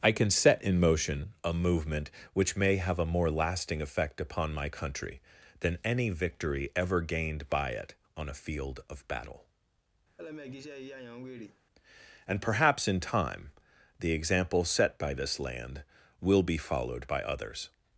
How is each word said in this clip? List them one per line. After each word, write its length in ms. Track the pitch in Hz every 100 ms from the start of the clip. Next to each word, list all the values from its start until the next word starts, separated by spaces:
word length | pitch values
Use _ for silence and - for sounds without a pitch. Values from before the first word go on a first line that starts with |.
I 80 | 113
can 200 | 110 107
set 320 | - 151 -
in 180 | 98 90
motion 540 | 85 80 - 71 - -
a 100 | 85
movement 580 | 85 87 85 78 76 76 - -
which 220 | 95 92
may 200 | 98 98
have 240 | 98 90 87
a 60 |
more 260 | 82 87 82
lasting 500 | 78 80 92 - 78
effect 400 | 73 - 76 -
upon 320 | 71 - 78
my 160 | 76 73
country 520 | - 71 67 50 - _ - - -
than 180 | 85 85
any 260 | 110 123 120
victory 580 | 82 85 - 80 69 69
ever 260 | - 90 90
gained 480 | 82 82 80 76 73
by 200 | 71 67
it 260 | 57 50 - _
on 140 | - 73
a 60 |
field 440 | 67 - 73 67 67 -
of 160 | 67 -
battle; 400 | 60 57 - _ _ _ _ _ _ _ - 165 151 139 135 147 139 131 135 120 120 127 123 104 _ _ _ _ - - - -
and 120 | 95
perhaps 460 | - 107 151 - -
in 140 | 95
time 500 | - 110 69 50 - - _ _ _ _
the 140 | 85
example 500 | 80 80 92 90 90
set 360 | 87 - 104 -
by 140 | 73
this 280 | 69 69 -
land 420 | 67 60 60 71 - _ _ _
will 220 | 90 98
be 160 | 87 80
followed 460 | - 67 62 60 -
by 140 | 69
others. 480 | - 69 55 - - _ _